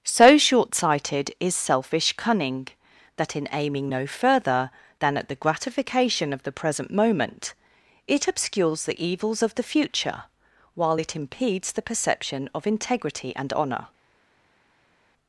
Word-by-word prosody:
So 255 Hz, +5 st, +10 dB
short 255 Hz, -5 st, +5 dB
sighted 145 Hz, -1 st, 0 dB
is 180 Hz, 0 st, 0 dB
selfish 130 Hz, +5 st, +1 dB
cunning, 130 Hz, -, -2 dB, 0.5 s
that 160 Hz, -1 st, -3 dB
in 145 Hz, -2 st, -5 dB
aiming 140 Hz, -1 st, -3 dB
no 130 Hz, +1 st, -3 dB
further 135 Hz, -, +2 dB, 0.3 s
than 145 Hz, -1 st, +1 dB
at -, -, -4 dB
the 140 Hz, -, -7 dB
gratification 225 Hz, -, 0 dB
of 135 Hz, -, -15 dB
the 140 Hz, -, -7 dB
present 145 Hz, -2 st, -4 dB
moment, 215 Hz, +3 st, 0 dB, 0.5 s
it 285 Hz, +3 st, +1 dB
obscures 175 Hz, -, 0 dB
the 165 Hz, -, -5 dB
evils 210 Hz, +6 st, -2 dB
of 225 Hz, -1 st, 0 dB
the 245 Hz, -, -3 dB
future, 300 Hz, +4 st, -1 dB, 0.5 s
while 160 Hz, -2 st, +1 dB
it 160 Hz, -, -4 dB
impedes 190 Hz, -, -3 dB
the 220 Hz, -, -5 dB
perception 140 Hz, -, -2 dB
of -, -, -8 dB
integrity 210 Hz, -, -3 dB
and 135 Hz, +1 st, -5 dB
honour. 140 Hz, -6 st, -3 dB
160 Hz, 135 wpm, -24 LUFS, 140-225 Hz, 0.5 s, So